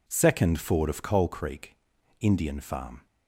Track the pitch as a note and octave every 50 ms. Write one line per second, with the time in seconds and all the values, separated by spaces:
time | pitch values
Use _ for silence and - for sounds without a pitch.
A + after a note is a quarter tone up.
0 | _ _ - - - D#3+ - - G#2+ E2+ E2 D#2 - - F#2 D#2 D#2 D2+ D2 -
1 | - - G#2+ G2 F2+ - - - - C#2+ C#2 - - - _ _ _ _ _ _
2 | _ _ _ _ - G#2 G2 E2+ E2 D2 C#2 C#2+ - - - C2+ B1+ B1+ B1 -
3 | _ _ _ _ _